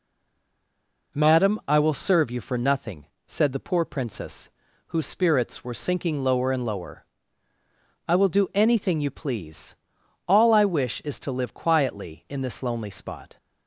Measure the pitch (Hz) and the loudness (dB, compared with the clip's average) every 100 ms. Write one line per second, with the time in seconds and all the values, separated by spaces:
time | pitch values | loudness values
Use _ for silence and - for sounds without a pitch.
0 | _ _ _ _ _ _ _ _ _ _ | _ _ _ _ _ _ _ _ _ _
1 | _ 143 151 165 196 214 - 151 156 147 | _ 0 4 4 4 0 0 2 2 -2
2 | - 175 127 120 - 123 127 139 - 80 | 2 2 2 -4 -4 -2 0 -2 -4 -12
3 | - _ _ - 147 117 - 175 165 - | -16 _ _ -2 0 0 -2 -2 0 -4
4 | 120 - 82 - - _ _ _ _ 165 | -6 -6 -10 -10 -20 _ _ _ _ -6
5 | - - 180 143 117 - 123 120 - 180 | -4 0 2 2 0 -6 -8 -6 -2 -2
6 | 170 147 131 127 127 131 120 101 82 - | -2 0 0 2 0 -2 -2 -4 -8 -14
7 | _ _ _ _ _ _ _ _ _ _ | _ _ _ _ _ _ _ _ _ _
8 | - 180 196 185 196 202 220 240 - 160 | 0 2 4 2 0 2 2 2 0 0
9 | 143 - 147 117 78 80 - - _ _ | -2 -4 -4 -4 -6 -14 -18 -20 _ _
10 | _ _ - 202 233 214 208 165 123 - | _ _ 2 4 6 4 4 2 -2 -4
11 | 151 - - 127 123 - 165 160 135 101 | -8 -6 -4 -4 -4 -4 0 2 2 -2
12 | 92 78 _ 143 131 - 127 120 107 - | -10 -12 _ -4 -4 -4 -4 -4 -6 -8
13 | - 76 71 - _ _ | -10 -10 -14 -20 _ _